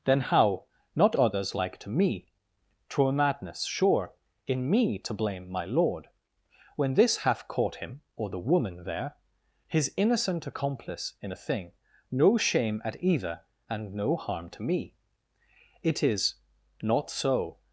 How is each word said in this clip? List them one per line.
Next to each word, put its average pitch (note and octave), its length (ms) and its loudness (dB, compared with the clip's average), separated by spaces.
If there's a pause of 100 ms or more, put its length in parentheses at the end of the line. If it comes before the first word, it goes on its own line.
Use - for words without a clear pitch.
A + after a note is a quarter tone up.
Then C3+ 160 4
how A2+ 440 4 (300)
not G3+ 200 4
others, G2 400 2
like F#2 240 -2
to - 100 -12
me? B2+ 380 0 (640)
'Twere C3+ 220 2
madness, C#3 540 -2
sure, C#3+ 480 2 (340)
in C3 220 -2
me F#3 300 2
to - 140 -8
blame G2 360 -4
my F2+ 140 -4
lord G2+ 460 0 (680)
When C3+ 200 0
this A#3 220 4
hath - 300 0
caught G#2+ 280 -2
him, G#2+ 260 -10 (140)
or G#2+ 140 -4
the F#2+ 100 -4
woman G2 440 0
there, F#2 320 -4 (520)
His D#3 280 -2
innocent G3+ 520 0
accomplice - 760 -6
in F#2+ 100 -6
a F#2 60 -4
thing, G2+ 380 -6 (380)
No D#3+ 260 6
shame A2 460 0
at A2+ 200 -4
either, G2+ 380 0 (280)
and G#2+ 240 -6
no G#2+ 240 0
harm F2 340 -6
to - 120 -12
me. D3 320 -4 (880)
It D#3+ 200 0
is A2+ 320 0 (460)
not A#2 300 0
so. A2+ 480 -2 (140)